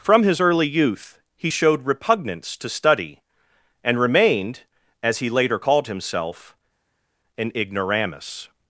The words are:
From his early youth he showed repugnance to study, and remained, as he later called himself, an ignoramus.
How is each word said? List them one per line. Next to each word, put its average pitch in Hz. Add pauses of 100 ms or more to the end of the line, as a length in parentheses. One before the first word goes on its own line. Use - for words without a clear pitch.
From 220
his 180
early 170
youth 143 (220)
he 160
showed 156
repugnance 135
to -
study, 101 (640)
and 120
remained, 123 (420)
as 117
he 123
later 120
called 135
himself, 90 (840)
an 113
ignoramus. 98 (220)